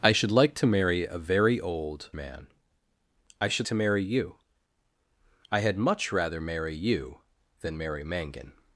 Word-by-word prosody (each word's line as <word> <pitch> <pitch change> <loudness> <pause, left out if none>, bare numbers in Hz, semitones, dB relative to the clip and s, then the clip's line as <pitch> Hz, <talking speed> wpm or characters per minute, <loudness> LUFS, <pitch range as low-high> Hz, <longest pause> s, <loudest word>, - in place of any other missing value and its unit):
I 110 - +9
should 110 0 +2
like 140 +6 +6
to - - +1
marry 90 -6 +3
a 85 - -9
very 100 +8 +3
old, 75 -3 -7
man. 70 -4 -12 0.9
I - - +2
should - - 0
to - - -3
marry 105 -2 +2
you. 125 +7 -2 1.1
I 105 - +3
had 105 -2 +1
much 200 - 0
rather 80 -1 -1
marry 80 -1 -5
you 80 - -2 0.4
than 80 -1 -6
marry 75 -2 -6
Mangan. 80 -3 -7
90 Hz, 160 wpm, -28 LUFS, 80-110 Hz, 1.1 s, I